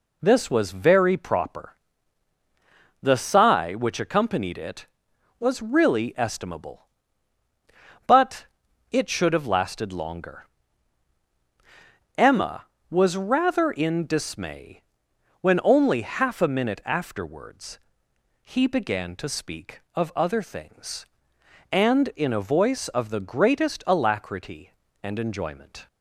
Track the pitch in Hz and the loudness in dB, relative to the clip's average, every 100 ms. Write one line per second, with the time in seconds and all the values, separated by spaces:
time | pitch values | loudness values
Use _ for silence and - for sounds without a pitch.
0 | _ _ 170 247 - 117 98 95 127 190 | _ _ 4 4 4 0 0 2 6 6
1 | 180 185 - 95 - - - _ _ _ | 4 0 0 -2 -2 -10 -18 _ _ _
2 | _ _ _ _ _ _ _ _ _ _ | _ _ _ _ _ _ _ _ _ _
3 | 135 127 - 196 226 123 82 101 120 - | 2 2 4 6 6 4 -2 -4 -4 -4
4 | - 196 226 165 92 78 82 - - _ | -2 0 0 -2 -4 -6 -10 -12 -20 _
5 | _ _ _ _ 240 262 220 294 302 117 | _ _ _ _ -4 -2 -2 2 4 2
6 | 117 - 113 - 92 82 76 62 _ _ | -2 -2 -4 -4 -10 -10 -14 -18 _ _
7 | _ _ _ _ _ _ _ _ - - | _ _ _ _ _ _ _ _ -20 -16
8 | - 254 262 - - _ _ _ _ 262 | 6 6 6 -6 -20 _ _ _ _ -2
9 | - - 170 160 139 92 92 - 104 90 | -2 0 0 0 2 0 0 -6 -8 -6
10 | 80 85 78 67 - _ _ _ _ _ | -8 -8 -12 -18 -20 _ _ _ _ _
11 | _ _ _ _ _ _ _ - - _ | _ _ _ _ _ _ _ -20 -20 _
12 | _ - 262 247 80 78 - _ _ 170 | _ 2 4 4 -2 -6 -18 _ _ 2
13 | 190 190 190 277 359 349 320 - 160 165 | 2 2 -2 0 0 0 -2 0 -2 -2
14 | 165 156 - - 82 71 69 - _ _ | -2 -4 -4 -10 -10 -10 -18 -20 _ _
15 | _ _ _ _ 185 180 185 196 277 131 | _ _ _ _ 2 4 6 6 4 0
16 | 104 - 262 - 160 131 120 98 - 160 | -2 -2 -2 0 0 2 -2 -4 -4 -4
17 | - - 82 76 55 - - - _ _ | -4 -8 -10 -10 -18 -18 -18 -18 _ _
18 | _ _ _ _ _ 254 262 - 104 95 | _ _ _ _ _ -2 0 0 -2 -4
19 | 90 90 143 - - 82 90 - _ - | -6 -8 -8 -8 -10 -14 -14 -20 _ -4
20 | 165 - 175 226 180 87 78 - - - | -4 -2 -2 -2 -6 -14 -14 -18 -14 -14
21 | - _ _ _ _ - _ 180 214 262 | -16 _ _ _ _ -20 _ 0 4 2
22 | 285 - 143 110 98 151 220 262 - 123 | 0 -2 -2 0 0 2 2 0 -4 -4
23 | 107 107 95 123 214 285 208 - - 185 | -2 -6 -6 2 2 2 -2 -4 0 2
24 | 110 104 - 98 - 78 92 _ _ _ | 2 0 -4 -10 -10 -18 -20 _ _ _
25 | 101 107 113 101 80 69 73 - - _ | -8 -4 -4 -4 -6 -8 -18 -20 -20 _